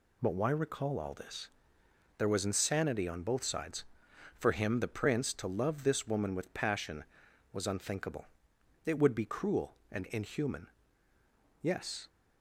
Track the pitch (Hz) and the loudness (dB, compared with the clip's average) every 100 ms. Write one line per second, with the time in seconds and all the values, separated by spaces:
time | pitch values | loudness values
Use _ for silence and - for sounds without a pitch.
0 | _ _ 113 90 110 151 156 - 139 123 | _ _ 0 2 2 2 -2 -2 -2 -2
1 | 73 71 - - - - _ _ _ _ | -6 -10 -12 -12 -14 -20 _ _ _ _
2 | _ - 107 104 98 104 - 147 160 113 | _ -2 2 4 4 2 2 2 2 2
3 | 87 85 90 127 - 73 78 - - - | 0 -2 0 0 0 -4 -6 -12 -14 -20
4 | - - - - 120 95 107 120 - - | -20 -20 -20 2 2 4 2 2 0 2
5 | 147 113 135 - 98 98 139 151 135 131 | 4 4 0 -4 -4 0 0 2 2 2
6 | - 107 101 92 - - 113 104 - 76 | 0 0 2 -2 -6 -2 0 0 -4 -8
7 | - - - - _ 101 98 98 - 98 | -12 -20 -20 -20 _ -6 -4 -4 -4 -4
8 | - 78 - _ _ _ _ _ - 151 | -4 -8 -14 _ _ _ _ _ -4 4
9 | 147 117 104 - 208 143 73 - _ 101 | 4 4 -2 -2 0 0 -2 -12 _ -8
10 | 92 110 101 - 143 78 - _ _ _ | -4 -4 -4 -2 -2 -2 -10 _ _ _
11 | _ _ _ _ _ _ 147 170 - - | _ _ _ _ _ _ -2 -2 -4 -12
12 | - _ _ _ | -14 _ _ _